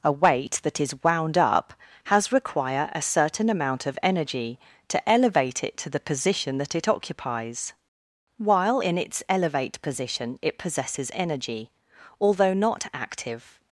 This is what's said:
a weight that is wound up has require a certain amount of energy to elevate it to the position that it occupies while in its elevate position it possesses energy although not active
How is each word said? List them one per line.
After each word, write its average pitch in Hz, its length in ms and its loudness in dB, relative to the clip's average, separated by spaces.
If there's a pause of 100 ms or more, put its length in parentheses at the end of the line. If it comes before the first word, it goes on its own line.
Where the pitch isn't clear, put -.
a 151 80 4
weight 143 520 2
that - 160 -2
is 143 240 -4
wound 165 340 2
up 117 360 4 (320)
has 208 260 2
require 143 640 0
a 151 80 -4
certain 165 480 2
amount 139 360 -2
of 139 160 -4
energy 139 580 -2 (280)
to - 200 -2
elevate 202 560 2
it - 140 -6
to - 120 -8
the 143 100 -2
position 139 580 -2
that 139 160 -4
it 165 140 -2
occupies - 880 -4 (640)
while 208 420 4
in 175 200 0
its - 300 -6
elevate 156 540 0
position 127 600 -6
it - 160 -2
possesses 139 560 -6
energy 131 580 -6 (500)
although 196 320 6
not 208 400 0
active - 680 -10 (180)